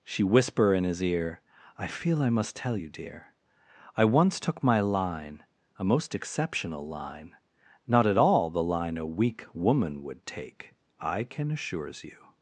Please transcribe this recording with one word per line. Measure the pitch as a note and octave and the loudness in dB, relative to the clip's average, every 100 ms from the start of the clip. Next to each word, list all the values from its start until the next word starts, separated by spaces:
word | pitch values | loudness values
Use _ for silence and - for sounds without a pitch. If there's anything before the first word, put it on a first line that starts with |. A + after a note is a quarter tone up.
She | - - | -8 -2
whisper | F#2+ A#2 B2 - G#2 | 4 4 4 2 4
in | F#2 | 4
his | F2+ E2+ | 2 0
ear: | F2+ F2 E2 E2+ _ - - - | 0 0 -2 -8 _ -20 -20 -10
'I | F#2 | -10
feel | - E3 D#3+ | -4 -2 2
I | B2+ | 2
must | A2+ G#2 | 2 0
tell | - B2+ | -6 -4
you, | G#2+ D#2+ | -4 -6
dear. | - D2+ D2+ - _ _ _ _ - - - | -12 -14 -14 -20 _ _ _ _ -20 -10 2
I | |
once | A2 C3 F#3 - | 4 6 4 2
took | - - | -6 0
my | C3 A2 | 2 4
line, | G2+ G2 F#2 D#2+ D2+ D2+ - _ _ - | 2 0 0 -4 -10 -16 -20 _ _ -4
a | |
most | F#2+ C3 - | 2 2 0
exceptional | - - - D#3+ - F2+ D2+ D2 | -8 -6 -4 -4 -4 -6 -8 -10
line; | D#2 C#2+ D2+ D#2+ _ _ _ _ _ - | -10 -10 -12 -18 _ _ _ _ _ 2
not | A#2+ G#2+ | 4 6
at | G2 | 4
all | D#3+ F#3 E2 | 4 4 2
the | E2+ | 0
line | E2+ E2+ E2+ E2 | 0 0 -2 -4
a | D#2+ | -4
weak | E2 A#2 A2+ - | 0 0 -2 -14
woman | - F#2 C#3 E2+ D2 | -2 2 2 0 -6
would | C#2 C2 - | -12 -12 -12
take, | - B1 _ - _ _ _ | -12 -14 _ -20 _ _ _
I | D#2 F#2 | -4 -4
can | B2+ - D3 | -6 -6 -4
assures | D3+ - E2+ C#2+ C#2+ | -4 -6 -6 -8 -12
you.' | - - - _ | -16 -20 -20 _